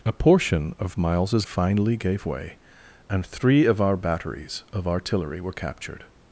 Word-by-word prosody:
A 110 - 0
portion 130 - +4
of 95 -4 -6
Miles's 90 +5 +1
finally 100 +4 +1
gave 100 -3 -3
way, - - -7 0.5
and 95 -2 -2
three 135 - +4
of 115 -1 +4
our 100 -1 +3
batteries 85 -3 -5
of 90 -2 -4
artillery 90 -2 -3
were 95 +1 -7
captured. - - -9
95 Hz, 150 wpm, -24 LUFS, 90-110 Hz, 0.5 s, portion